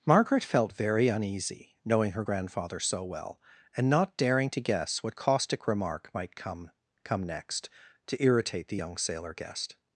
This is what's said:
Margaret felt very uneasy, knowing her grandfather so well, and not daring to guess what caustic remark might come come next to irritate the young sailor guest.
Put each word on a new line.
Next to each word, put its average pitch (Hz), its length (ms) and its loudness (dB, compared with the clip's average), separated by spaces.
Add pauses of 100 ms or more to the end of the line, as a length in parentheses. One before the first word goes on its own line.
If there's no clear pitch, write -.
Margaret 226 400 6
felt 113 300 2
very 110 360 2
uneasy, 101 640 -4 (100)
knowing 110 280 2
her 107 100 -4
grandfather 95 580 -4
so 92 240 -4
well, 85 380 -10 (340)
and 131 140 2
not 160 260 4
daring 131 360 2
to 131 100 -4
guess 98 420 -2
what 110 140 -8
caustic - 500 0
remark 95 480 -2
might 92 220 -8
come 87 340 -10 (320)
come 98 220 -2
next - 440 -8 (380)
to - 160 -2
irritate 117 460 2
the 104 80 -4
young 90 240 -6
sailor 82 340 -4
guest. - 440 -10 (180)